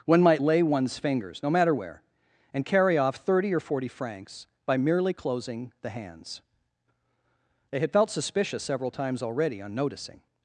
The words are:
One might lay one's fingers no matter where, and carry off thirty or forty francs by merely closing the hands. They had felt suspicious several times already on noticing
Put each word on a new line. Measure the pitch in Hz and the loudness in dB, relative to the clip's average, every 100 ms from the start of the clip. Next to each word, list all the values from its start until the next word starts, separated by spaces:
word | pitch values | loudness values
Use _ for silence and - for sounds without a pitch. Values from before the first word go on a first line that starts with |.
One | - 170 | 6 6
might | 175 151 | 8 6
lay | 147 160 | 4 4
one's | 165 143 127 - | 4 2 0 -2
fingers | 147 131 95 82 | -2 -2 -4 -6
no | 143 | 0
matter | 175 170 | 2 4
where, | 135 90 78 _ _ _ _ _ | 2 -4 -14 _ _ _ _ _
and | 135 | -6
carry | 135 196 190 160 | 0 2 4 2
off | 135 - | 0 -2
thirty | - 185 202 | 0 2 2
or | 170 | -2
forty | - 139 127 | -2 -4 -4
francs | - 123 98 95 - - _ | -8 -10 -8 -14 -18 -20 _
by | - 131 | 0 2
merely | 139 175 185 | 2 2 0
closing | 180 143 123 117 113 123 _ | -2 -4 -4 -6 -10 -12 _
the | 120 | -10
hands. | 110 98 82 - - _ _ _ _ _ _ _ _ _ _ _ _ _ | -10 -12 -16 -16 -18 _ _ _ _ _ _ _ _ _ _ _ _ _
They | 139 | -4
had | 151 | 2
felt | 202 214 | 2 2
suspicious | - - 196 196 117 | -2 -4 -2 -2 -4
several | - 135 127 | -4 -4 -4
times | - 135 123 | -4 -4 -4
already | 120 117 156 101 | -4 -2 -2 -4
on | 101 | -8
noticing | 110 143 95 - 80 _ _ | -4 -4 -4 -14 -18 _ _